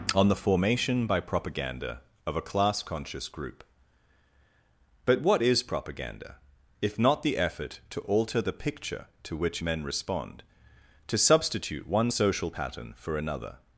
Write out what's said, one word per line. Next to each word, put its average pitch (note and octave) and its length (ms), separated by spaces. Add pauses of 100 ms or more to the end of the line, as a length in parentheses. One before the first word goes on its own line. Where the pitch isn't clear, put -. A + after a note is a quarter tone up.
(120)
On G2 140
the G2 80
formation A2+ 720
by G2 140
propaganda C2 800 (260)
of D2+ 80
a D#2+ 60
class G2+ 420
conscious C#2+ 460
group. C2+ 340 (1400)
But B2+ 160
what D3 200
is A#2+ 220
propaganda, C2 720 (460)
if G#2 180
not C3+ 240
the D3 140
effort E2 420 (120)
to - 100
alter A2+ 400
the G2 100
picture - 540 (180)
to E2 140
which E2 260
men D#2+ 220
respond, C#2+ 580 (640)
to A2 120
substitute A2 720
one A2 240
social G2 440
pattern B1 480
for D#2+ 180
another? D2 440 (180)